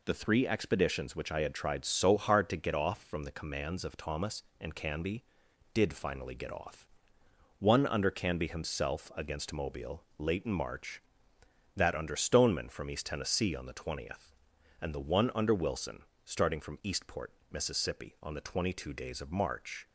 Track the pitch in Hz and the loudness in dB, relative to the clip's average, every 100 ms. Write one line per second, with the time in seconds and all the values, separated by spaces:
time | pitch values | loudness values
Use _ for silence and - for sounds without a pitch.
0 | - 85 - 110 117 107 - 101 87 - | -2 -2 2 4 4 -2 0 4 4 2
1 | 69 78 - 78 73 - 78 71 - - | -4 -6 -4 -2 -2 -2 -2 -2 -2 4
2 | 90 104 - 104 95 87 82 76 78 - | 6 6 6 4 4 -2 -2 0 0 -2
3 | - 82 69 - 78 69 73 90 78 - | -8 -8 -6 -8 -8 -6 -4 -4 -6 -8
4 | - 78 101 - _ _ 80 - 78 76 | -6 -2 -2 -4 _ _ -10 -6 -4 -2
5 | 85 113 _ _ _ _ _ 113 98 - | -4 -6 _ _ _ _ _ 2 2 0
6 | 73 67 64 64 65 - - - _ - | -6 -6 -8 -8 -8 -8 -12 -18 _ -20
7 | _ _ _ _ _ _ 98 123 143 107 | _ _ _ _ _ _ 6 6 6 4
8 | 95 - 92 87 82 82 80 - 73 71 | 2 2 0 0 0 -2 -6 -2 0 -2
9 | - - 76 76 - 76 69 71 60 78 | -6 -8 -6 -6 -4 -4 -4 -6 -10 -10
10 | _ - 76 90 113 92 64 - - - | _ -4 0 0 0 0 -2 -6 -10 -14
11 | _ _ _ _ - _ _ - 87 80 | _ _ _ _ -20 _ _ 2 2 2
12 | 80 73 - 123 123 78 60 - 71 71 | -4 -4 6 8 8 4 -4 -8 -6 -6
13 | - 73 69 - 107 67 64 - 85 73 | -6 -6 -2 0 0 0 -8 -8 -6 -6
14 | - - - _ _ _ _ - 85 73 | -8 -14 -18 _ _ _ _ -8 -6 -4
15 | 71 92 120 110 110 104 78 64 - 52 | 2 4 4 2 2 2 2 -2 -8 -12
16 | - _ - - 85 78 - 73 101 90 | -20 _ -10 0 0 0 -6 -8 -4 -4
17 | - - 62 _ _ - - 71 - - | -6 -10 -10 _ _ -6 -4 -2 -2 -4
18 | 55 _ - 76 - 92 90 90 - 67 | -12 _ -8 -8 -4 -2 0 -2 -8 -8
19 | 64 64 71 90 87 62 - - - | -8 -8 -6 0 0 -2 -8 -12 -12